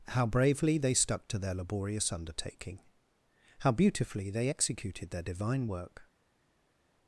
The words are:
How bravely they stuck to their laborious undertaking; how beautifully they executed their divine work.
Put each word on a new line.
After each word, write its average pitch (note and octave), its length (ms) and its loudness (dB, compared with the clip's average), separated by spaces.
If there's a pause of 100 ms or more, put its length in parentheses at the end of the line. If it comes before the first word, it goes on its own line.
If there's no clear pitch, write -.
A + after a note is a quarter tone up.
How B2 180 2
bravely C#3 520 4
they C3+ 160 2
stuck - 340 2
to G#2 120 -4
their F#2+ 140 -2
laborious G2 580 -2
undertaking; E2+ 720 -10 (760)
how C3+ 120 4
beautifully A2 600 2
they A#2 180 0
executed A2 640 -4
their F2+ 120 -6
divine A2 440 -2
work. F2+ 380 -8 (1040)